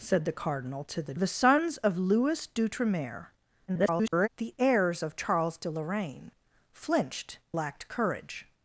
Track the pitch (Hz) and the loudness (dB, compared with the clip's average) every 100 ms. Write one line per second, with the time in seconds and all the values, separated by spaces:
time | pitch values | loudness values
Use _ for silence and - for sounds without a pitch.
0 | - 180 156 - 165 139 127 139 147 - | 2 2 2 -4 -4 -4 -6 -10 -8 -8
1 | 143 139 190 - 254 285 339 - 214 175 | -6 -2 -2 4 6 6 2 0 0 2
2 | 185 220 269 320 - - 226 - 226 185 | 2 4 4 -2 -4 -2 -2 0 0 0
3 | 131 113 - _ _ _ - 180 190 170 | -4 -10 -14 _ _ _ -4 2 2 2
4 | 220 170 208 - 233 - 254 240 180 170 | 2 2 0 -2 -10 0 2 4 2 0
5 | 160 - - 175 165 - 175 156 156 208 | -6 -6 0 2 0 -2 -6 -4 -4 -4
6 | 170 - - _ _ _ _ - - 320 | -4 -10 -18 _ _ _ _ -14 0 0
7 | 139 - - - _ 165 147 - - - | 0 -6 -12 -18 _ -4 -4 -8 -8 -2
8 | 214 117 - - - _ | -2 -2 -8 -16 -16 _